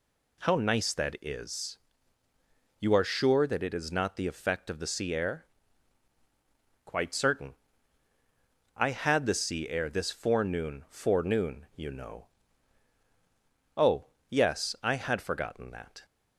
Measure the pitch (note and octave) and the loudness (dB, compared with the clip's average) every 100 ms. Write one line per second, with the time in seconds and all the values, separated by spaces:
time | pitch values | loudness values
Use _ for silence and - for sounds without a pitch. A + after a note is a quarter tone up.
0 | _ _ _ _ - F3 G#2+ A2+ - - | _ _ _ _ 2 2 4 2 0 -2
1 | C#2+ - D2+ B1+ A#1+ - - - _ _ | -4 -4 -8 -8 -8 -8 -10 -12 _ _
2 | _ _ _ _ _ _ _ _ G#2+ G2+ | _ _ _ _ _ _ _ _ 4 6
3 | F#2 - C3 C3+ D3 F#2 F#2 F2 D#2+ F2+ | 4 2 4 4 4 0 -2 -4 -2 0
4 | F#2+ - F2+ - - F2+ - E2 E2 - | 0 -2 -4 -2 -2 -2 -6 -8 -6 -4
5 | F#2+ D#2+ F2 D#3 _ _ _ _ _ _ | -2 -2 -2 -4 _ _ _ _ _ _
6 | _ _ _ _ _ _ _ _ - F#2 | _ _ _ _ _ _ _ _ -6 -2
7 | F2 - C3+ C#3 C#2 - _ _ _ _ | -2 2 0 0 -8 -14 _ _ _ _
8 | _ _ _ _ _ _ _ - B2+ C3 | _ _ _ _ _ _ _ -4 -2 0
9 | D3+ D3+ B2 F#2 - E2 D#2+ E2 D#2 F2+ | 2 2 2 0 -2 -4 -2 -2 0 -2
10 | - - A#2 A2+ G2+ F2 D#2+ C#2+ - - | -4 -4 2 2 2 0 -4 -8 -14 -4
11 | A2+ F#2 E2+ A2 E2+ C2+ - - D2+ C2 | 2 2 4 2 0 -6 -16 -10 -8 -8
12 | A#1+ A1+ - _ _ _ _ _ _ _ | -12 -14 -18 _ _ _ _ _ _ _
13 | _ _ _ _ _ _ _ - D3 D2 | _ _ _ _ _ _ _ 4 4 4
14 | - _ _ C3 G#2 D#2+ - - A2+ C3 | -4 _ _ 4 4 2 -6 -4 -2 -2
15 | - A#2 - D#2 B1 - B1 A#1 - - | -2 -4 -2 -4 -4 -8 -14 -14 -16 -20
16 | - _ _ | -20 _ _